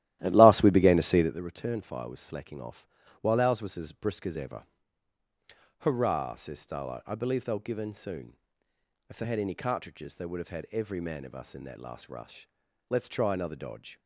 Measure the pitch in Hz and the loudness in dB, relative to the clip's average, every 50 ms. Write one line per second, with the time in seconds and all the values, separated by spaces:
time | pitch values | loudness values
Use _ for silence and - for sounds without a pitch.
0 | _ _ _ _ - 92 90 104 113 110 101 - - 104 90 98 87 92 87 85 | _ _ _ _ -4 2 10 12 12 12 12 10 6 8 8 8 8 8 8 6
1 | 80 - - 87 82 80 - 82 90 87 _ - - 120 120 107 90 - 73 62 | 4 4 4 4 4 4 -2 -6 -10 -10 _ -8 -6 -6 -6 -6 -8 -8 -10 -8
2 | 60 60 64 - - - - 73 - - 76 69 60 60 - - - _ _ _ | -8 -10 -12 -14 -14 -12 -12 -12 -12 -12 -12 -12 -12 -12 -12 -16 -20 _ _ _
3 | _ - - _ - 107 113 120 123 127 123 - 110 92 - 90 82 76 - _ | _ -20 -20 _ 0 0 2 4 2 2 0 -2 -4 -8 -8 -8 -10 -10 -12 _
4 | - 104 95 - - 95 78 78 69 62 60 53 - _ _ _ _ _ _ _ | -4 -4 -4 -4 -6 -6 -6 -6 -8 -8 -12 -14 -16 _ _ _ _ _ _ _
5 | _ _ _ _ _ _ _ _ _ - - _ _ _ _ _ - 156 131 120 | _ _ _ _ _ _ _ _ _ -20 -20 _ _ _ _ _ -2 -2 0 0
6 | 123 104 85 76 69 62 57 - - - 73 - - _ - 71 69 65 62 60 | 0 0 0 -2 -4 -6 -8 -12 -12 -12 -12 -12 -12 _ -10 -8 -8 -8 -10 -12
7 | - - 104 113 120 127 131 123 - - 110 101 - - 113 104 107 107 101 - | -10 -10 -8 -6 -4 -2 -4 -4 -4 -4 -6 -6 -6 -8 -6 -6 -6 -8 -10 -10
8 | - 101 90 73 62 58 60 _ _ _ _ _ _ _ _ _ _ _ _ _ | -10 -10 -10 -10 -12 -14 -20 _ _ _ _ _ _ _ _ _ _ _ _ _
9 | _ _ - - 117 113 117 107 101 98 85 - - 123 123 90 - 85 - - | _ _ -12 -8 -6 -4 -2 -2 -2 -2 -4 -4 -4 -4 -4 -4 -6 -12 -14 -14
10 | 76 71 - - 90 87 87 87 85 - 90 82 - - - 113 110 95 98 90 | -14 -14 -10 -10 -8 -8 -6 -8 -8 -8 -8 -10 -10 -6 -6 -6 -4 -4 -6 -6
11 | 85 82 80 73 67 65 60 65 62 - - 67 67 65 58 52 62 60 60 - | -6 -6 -8 -8 -10 -12 -12 -14 -14 -12 -14 -12 -12 -12 -14 -14 -14 -14 -14 -14
12 | - - 64 58 58 - - - - _ _ _ _ _ _ _ _ _ 120 123 | -14 -14 -14 -14 -14 -16 -20 -20 -20 _ _ _ _ _ _ _ _ _ -4 -4
13 | - - - - 117 101 98 90 90 78 76 65 71 62 55 53 - - - _ | -2 -4 -2 0 0 0 0 -2 -4 -6 -6 -10 -10 -12 -12 -14 -16 -20 -20 _
14 | _ | _